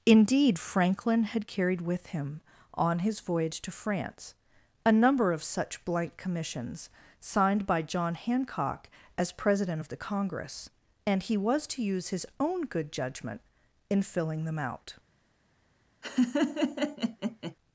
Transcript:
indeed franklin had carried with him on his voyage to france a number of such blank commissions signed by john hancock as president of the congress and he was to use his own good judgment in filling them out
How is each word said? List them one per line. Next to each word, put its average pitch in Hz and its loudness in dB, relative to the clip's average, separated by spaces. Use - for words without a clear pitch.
indeed 226 8
franklin 202 2
had 214 -4
carried 185 0
with 175 -4
him 147 -6
on 170 0
his 208 -2
voyage 160 -2
to - -10
france - -6
a 226 6
number 226 6
of 156 -2
such - -6
blank 170 -4
commissions 165 -6
signed 196 2
by 165 2
john 170 -2
hancock 226 -4
as 175 0
president 196 0
of 160 -8
the - -8
congress - -6
and 196 2
he 226 -2
was 233 0
to - -6
use 190 -2
his - -4
own 349 0
good 156 -4
judgment 127 -8
in 202 4
filling 160 -4
them 160 -4
out - -8